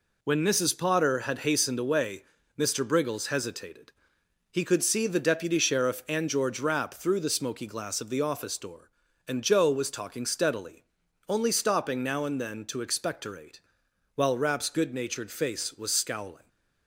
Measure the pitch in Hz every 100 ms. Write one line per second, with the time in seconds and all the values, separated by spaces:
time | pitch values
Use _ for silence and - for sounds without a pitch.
0 | _ _ - 151 175 202 170 - 180 180
1 | 151 131 127 127 151 151 - 120 127 156
2 | 113 95 _ _ _ - 147 - 120 160
3 | 127 110 - 143 117 - 90 80 - _
4 | _ _ _ _ _ 180 170 175 - 220
5 | 226 170 147 160 170 165 - 135 127 123
6 | - 156 160 143 131 117 147 156 107 -
7 | 165 196 156 - 131 110 113 107 104 -
8 | 110 131 147 143 104 - 95 82 - _
9 | _ _ - 127 113 202 160 135 135 -
10 | 101 123 120 - 160 113 87 - _ _
11 | _ _ - 208 226 208 214 190 - 127
12 | 127 143 147 139 113 107 110 127 113 -
13 | 170 - 107 92 76 - _ _ _ _
14 | _ - 139 123 147 143 - 160 156 127
15 | 120 - 107 - 143 101 - - 107 -
16 | - 110 98 80 _ _ _ _